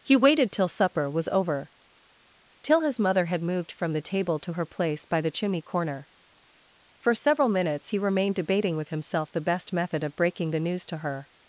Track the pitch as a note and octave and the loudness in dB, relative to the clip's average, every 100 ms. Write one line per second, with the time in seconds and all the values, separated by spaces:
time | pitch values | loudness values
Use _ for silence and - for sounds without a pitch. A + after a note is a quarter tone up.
0 | - C4+ C4+ D#4 A#3 - F3+ - F#3 - | 4 6 6 6 2 2 0 2 0 2
1 | C#3+ D#3 D#3+ F#3+ F3+ C#3 D3 _ _ _ | -2 -2 0 0 2 -2 -4 _ _ _
2 | _ _ _ _ _ _ - D#4+ D#4 A#3+ | _ _ _ _ _ _ 2 2 2 0
3 | G3 F#3+ E3+ F3 E3+ F3+ E3 - E3 D#3 | 2 2 0 -2 -2 -2 -6 -6 -2 -2
4 | - G3 F3+ D#3 - E3+ D#3+ - E3+ D3+ | -2 -2 -2 -2 -4 -6 -6 -2 -2 -2
5 | - E3 D#3+ - G3+ F3 - F3+ E3 C#3 | -2 -2 0 -2 -2 -4 -4 -4 -4 -6
6 | C#3 _ _ _ _ _ _ _ _ _ | -12 _ _ _ _ _ _ _ _ _
7 | - A#3 C#4+ D4+ C4 F#3+ F3 D3 - G3+ | 0 2 2 4 2 2 0 -2 -4 -2
8 | G3+ F#3+ G3 G3 D#3+ G3 G#3+ D#3 D#3 D#3 | 0 2 0 0 0 0 0 -2 -4 -6
9 | - E3 D#3 E3 D#3 F3 - F3+ F3 D#3 | -2 -4 -2 -4 -2 -2 -2 -4 -2 -2
10 | D3+ - F3 - E3 D#3 E3 F3+ - D#3+ | -4 0 -2 0 -2 0 -2 -4 -6 -6
11 | D#3 C3+ - _ | -6 -8 -12 _